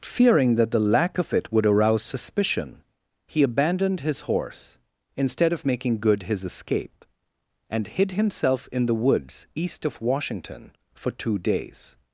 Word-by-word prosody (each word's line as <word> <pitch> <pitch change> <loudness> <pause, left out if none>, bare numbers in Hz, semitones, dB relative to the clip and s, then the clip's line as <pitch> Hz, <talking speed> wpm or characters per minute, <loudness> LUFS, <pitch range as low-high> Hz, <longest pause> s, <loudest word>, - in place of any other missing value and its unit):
Fearing 155 - +4
that 115 -1 +2
the 115 - +2
lack 120 - +2
of 180 - -2
it 230 - 0
would 110 -1 +3
arouse 105 +1 +4
suspicion, 165 - 0 0.4
he 155 -3 +2
abandoned 175 +9 +1
his 150 -1 -2
horse, - - -5 0.4
instead 140 +5 +1
of 170 - -6
making 125 -3 0
good 105 -2 +2
his 95 +1 -3
escape, 90 - -4 0.6
and 110 -2 -3
hid 190 - 0
himself 185 -10 0
in 125 -1 0
the 115 -1 +1
woods 110 - 0
east 170 +1 -4
of 145 -7 -4
Washington 120 - -4 0.2
for - - -5
two 110 -3 -3
days. 90 - -4
125 Hz, 155 wpm, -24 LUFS, 110-165 Hz, 0.6 s, Fearing